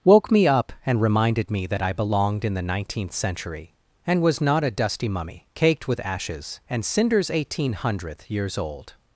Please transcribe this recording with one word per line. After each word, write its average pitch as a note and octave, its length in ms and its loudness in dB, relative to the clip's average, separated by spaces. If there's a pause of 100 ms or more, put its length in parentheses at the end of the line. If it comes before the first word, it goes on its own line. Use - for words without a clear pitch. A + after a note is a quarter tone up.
woke G#3 280 8
me G#3 160 6
up C3+ 240 2 (140)
and A#2+ 160 2
reminded A2 500 2
me F#2+ 160 -2
that G2 140 -4
I F#2+ 120 -2
belonged G#2 500 0
in G#2+ 100 -2
the F#2 80 -2
nineteenth F#2 520 -4
century, E2 640 -6 (300)
and F3 160 2
was E3 200 2
not D3 220 2
a B2 80 -2
dusty A2 360 -2
mummy, F2+ 460 -6
caked D#3+ 340 0
with B2 120 -2
ashes F2+ 600 -8 (100)
and A#2 140 -4
cinders, A3 460 0
eighteen D3 440 -2
hundredth F2+ 560 -4
years G2+ 280 -2
old. D2+ 380 -8 (200)